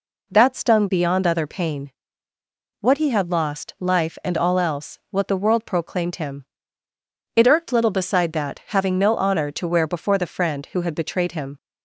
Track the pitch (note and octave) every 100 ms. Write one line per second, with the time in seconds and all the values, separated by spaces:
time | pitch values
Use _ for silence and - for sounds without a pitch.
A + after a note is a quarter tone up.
0 | _ _ _ G3 B3+ - - A3 G3+ F3+
1 | F3 F#3 F3+ E3 D3+ - E3+ C#3+ C#3 _
2 | _ _ _ _ _ _ _ _ A3 C#4
3 | D4+ A3+ F3 F3 D3+ D3 - _ F3+ F3+
4 | D#3+ - - F3 E3+ F3+ F3 D3 - -
5 | _ G3 G3 F#3+ G3+ A3+ - F3+ E3+ F3+
6 | F3 - D3 C#3 - _ _ _ _ _
7 | _ _ _ - A#3 D#4+ - A#3+ A3+ F#3+
8 | - F#3 F3 D#3 D3 - - G3 F#3+ F#3
9 | G3 A3+ G3 F#3 D3 - E3+ E3+ D#3+ F3
10 | - G3 E3+ - F3 C#3+ - F#3 E3+ E3
11 | D#3 F#3+ F3 E3+ C3+ C#3+ _ _